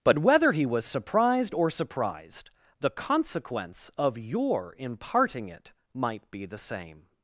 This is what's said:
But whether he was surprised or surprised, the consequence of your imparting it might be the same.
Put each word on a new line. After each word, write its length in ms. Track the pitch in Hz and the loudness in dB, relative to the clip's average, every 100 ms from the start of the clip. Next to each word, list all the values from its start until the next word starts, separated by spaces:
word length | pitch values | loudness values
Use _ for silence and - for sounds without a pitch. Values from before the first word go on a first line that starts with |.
But 160 | - 147 | 6 6
whether 320 | 180 302 311 | 6 6 6
he 140 | 156 | 4
was 200 | 135 117 | 2 0
surprised 680 | - 139 - 208 240 254 226 | -2 -6 0 2 4 2 0
or 160 | - 165 | 0 0
surprised, 840 | - 156 - 107 78 80 - - _ _ _ | 0 -6 -2 -4 -4 -16 -18 -20 _ _ _
the 100 | 139 | -4
consequence 1000 | - - 302 - 165 - 117 87 - - - | -4 0 0 0 -6 -4 -6 -6 -14 -12 0
of 220 | 143 117 | 0 0
your 560 | 110 190 277 151 87 - | -6 -2 0 0 -4 -10
imparting 720 | 131 113 - 240 247 127 98 | -10 -8 0 2 2 0 -10
it 220 | 82 - _ _ | -14 -20 _ _
might 360 | 131 120 110 _ | -4 -4 -4 _
be 140 | 98 | -12
the 140 | 98 107 | -10 -10
same. 480 | - 104 85 78 _ _ | -10 -10 -10 -18 _ _